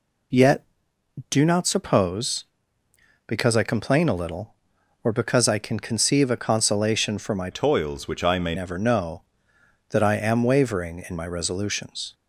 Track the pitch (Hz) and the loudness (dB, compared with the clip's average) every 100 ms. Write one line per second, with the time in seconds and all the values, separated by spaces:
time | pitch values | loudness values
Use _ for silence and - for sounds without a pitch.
0 | _ _ _ 127 131 - _ _ _ _ | _ _ _ 4 6 4 _ _ _ _
1 | _ - - 135 156 175 - 196 - 120 | _ -18 -2 2 4 2 0 -2 2 2
2 | 90 95 135 - - _ _ _ _ _ | 2 -2 -6 -6 -10 _ _ _ _ _
3 | _ _ - 113 123 110 104 113 - 139 | _ _ -6 0 2 2 0 -2 2 2
4 | 165 90 85 85 110 _ _ _ _ _ | 2 -2 -4 -8 -12 _ _ _ _ _
5 | 120 110 - 127 120 107 - 107 - 117 | -2 -2 2 2 4 0 -4 -8 -4 -2
6 | - 143 135 117 - 110 - 104 107 110 | 2 2 2 0 0 0 2 0 0 0
7 | - 101 - 101 90 - 139 131 73 71 | -2 -4 -4 -6 -6 -2 0 0 -2 -6
8 | - 78 87 90 85 82 90 87 113 117 | -8 -2 0 0 -2 -4 -6 -2 0 0
9 | 85 82 _ _ _ _ _ _ _ 110 | -2 -12 _ _ _ _ _ _ _ 2
10 | 104 104 107 117 120 139 127 98 85 87 | 2 2 2 2 4 2 2 -2 -6 -10
11 | - 87 85 85 90 92 101 - - - | -8 -8 -6 -6 -4 -4 -4 -6 -10 -14
12 | - _ | -14 _